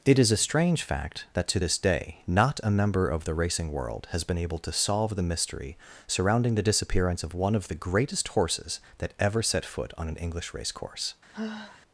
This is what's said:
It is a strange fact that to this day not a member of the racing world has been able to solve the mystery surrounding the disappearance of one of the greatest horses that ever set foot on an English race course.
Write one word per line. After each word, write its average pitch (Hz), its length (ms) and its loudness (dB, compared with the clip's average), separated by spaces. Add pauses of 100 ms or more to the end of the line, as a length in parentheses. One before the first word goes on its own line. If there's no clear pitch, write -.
It 135 140 8
is 117 140 6
a 107 60 4
strange 170 440 2
fact - 520 -6
that 92 160 0
to 101 100 0
this 85 200 0
day 85 480 0
not 107 380 2
a 107 80 2
member 101 380 2
of 78 160 -2
the 82 80 -2
racing 82 360 -2
world 64 420 -6
has 82 120 -2
been - 140 -2
able 85 220 -2
to - 120 -6
solve 104 460 0
the 95 60 0
mystery - 520 -4 (320)
surrounding 113 480 2
the 104 80 2
disappearance 92 580 2
of - 120 -6
one 95 200 2
of 104 140 0
the 85 80 -6
greatest 101 540 0
horses - 500 0 (200)
that - 200 -6
ever 104 240 2
set 90 220 0
foot - 320 -8
on 82 100 -6
an 78 80 -6
English 85 380 -6
race - 180 -6
course. - 440 -10 (800)